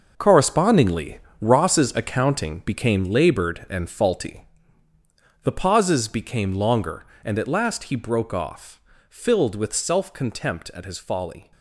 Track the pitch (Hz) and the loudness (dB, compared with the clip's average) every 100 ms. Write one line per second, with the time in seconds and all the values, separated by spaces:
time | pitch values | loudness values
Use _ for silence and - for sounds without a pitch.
0 | _ _ 208 175 127 - 196 208 101 85 | _ _ 6 6 6 2 4 6 4 2
1 | 71 - - - 110 127 180 - 123 117 | -6 -14 -20 -6 4 4 4 2 2 -2
2 | - - 131 143 80 80 - 104 120 98 | -4 0 0 0 -4 -6 -6 -2 0 0
3 | 92 117 175 107 85 85 - 95 87 - | 2 4 4 2 -4 -6 -8 -8 -8 0
4 | 101 87 - - - _ _ _ _ _ | 0 0 -10 -16 -20 _ _ _ _ _
5 | _ _ _ _ - - 185 220 185 147 | _ _ _ _ -6 -2 0 2 2 0
6 | 110 113 - 120 98 95 104 120 80 - | -2 -8 -6 -4 -4 -2 0 0 -2 -10
7 | - - - 104 107 180 233 - - 131 | -18 -14 -6 -4 -2 -2 -4 -6 -8 -8
8 | 107 117 113 92 78 - - - _ - | -2 -4 -2 -6 -8 -12 -20 -20 _ -20
9 | _ - - 220 127 101 107 - - 180 | _ -6 0 2 2 -2 -6 -4 -2 -2
10 | 190 - 123 - 143 85 - - 92 87 | -4 -8 -8 -6 -8 -8 -12 -16 -14 -14
11 | - 92 87 - - _ | -8 -6 -6 -12 -20 _